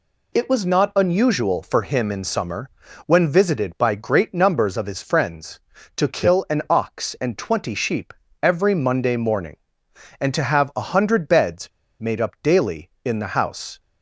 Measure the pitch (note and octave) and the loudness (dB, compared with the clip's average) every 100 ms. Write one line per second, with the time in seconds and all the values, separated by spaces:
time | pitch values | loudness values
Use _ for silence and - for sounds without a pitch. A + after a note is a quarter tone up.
0 | _ _ _ A3+ B3 C4 F3+ F3+ G3+ G3 | _ _ _ -4 0 0 2 2 2 2
1 | F#3 F3 B3+ E3+ G#2 F2 - B2 G2+ C3+ | 2 2 2 2 0 -2 0 0 2 -2
2 | G#2+ G2+ F#2+ - F2 F2 C3+ _ - - | -2 -4 -4 -4 -4 -8 -10 _ -20 -18
3 | - F3 D#3+ D#3 F#3 B2 G2 - A#2 G#2+ | 2 2 4 4 2 0 -4 0 0 0
4 | A2 C#3+ A3+ F3 F#3+ D3 G#2 G2 G2+ F#2+ | 2 2 2 2 2 2 0 -2 -6 -8
5 | - E3 G#2 E2 - - _ - - - | -2 0 0 -6 -18 -20 _ -20 -16 -4
6 | C#3+ - F3 F#3 - D3+ - D#3+ F#2+ - | -2 0 2 2 0 -4 0 0 0 -10
7 | - - B2+ G#2+ - A3 A3 G#2 - D3 | -12 -6 -6 -6 -4 -2 -2 -6 -4 -4
8 | - - _ _ E3 E3+ G3+ F#3+ B2+ B2+ | -8 -20 _ _ -2 0 0 2 0 0
9 | B2 A#2+ A2+ G#2+ E2 D2+ _ _ _ - | 0 0 0 -2 -4 -14 _ _ _ -20
10 | - - C#3 C3+ B2+ D3 C#3 - G#2+ F#3 | -20 -6 -4 -2 0 0 0 -4 0 0
11 | G#3 A3+ D3+ E3 G2 E2+ - _ _ _ | 2 0 4 2 2 -4 -18 _ _ _
12 | A2 A2 A2 _ C#3+ F#3 A#2 D#2 - _ | -4 -2 -4 _ 2 2 2 -6 -14 _
13 | B2+ A2 G2+ - G2+ - - - _ _ | -6 -4 -2 -2 -2 -4 -16 -16 _ _